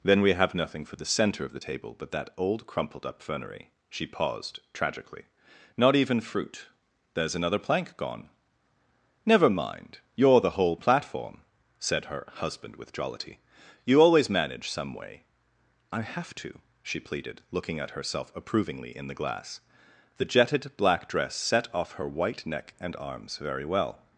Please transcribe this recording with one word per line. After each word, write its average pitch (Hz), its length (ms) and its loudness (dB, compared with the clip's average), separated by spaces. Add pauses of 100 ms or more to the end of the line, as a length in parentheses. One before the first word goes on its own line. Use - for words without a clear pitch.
"Then 98 180 6
we 101 120 4
have 90 220 2
nothing 80 300 -6
for - 100 -16
the - 100 -12
center 101 400 0
of - 80 -12
the 65 60 -10
table 65 420 -10
but 73 140 -12
that 73 240 -6
old 98 300 -2
crumpled - 380 -6
up - 160 -10
fernery," 57 500 -10 (180)
she - 180 -8
paused - 540 -6 (120)
tragically. - 520 -6 (520)
"Not 131 200 6
even 123 240 2
fruit! - 460 -8 (480)
There's 80 200 -2
another 87 240 0
plank 156 380 -2
gone." 60 320 -8 (960)
"Never 185 260 6
mind, 50 480 -6 (160)
you're 131 240 10
the 92 160 4
whole 87 220 4
platform," 87 680 0 (380)
said - 240 -2
her 71 300 -10
husband 58 420 -8
with 57 160 -14
jollity. - 480 -8 (440)
"You 135 160 8
always 160 280 8
manage 76 400 -2
some 69 260 -8
way." 50 300 -14 (680)
"I 113 120 -4
have - 340 -10
to," - 240 -12 (200)
she - 200 -8
pleaded, 65 400 -8 (100)
looking 85 300 -4
at 67 100 -6
herself 71 460 -8
approvingly 73 600 -4
in 69 120 -10
the 69 100 -10
glass. 62 400 -6 (580)
The 98 80 -2
jetted 123 520 2
black 90 320 2
dress 71 260 -2
set - 400 -2
off 87 180 -4
her 76 140 -6
white 71 400 -4
neck 76 320 -8
and 87 160 -8
arms 67 440 -12
very 69 260 -6
well. 82 400 -2 (120)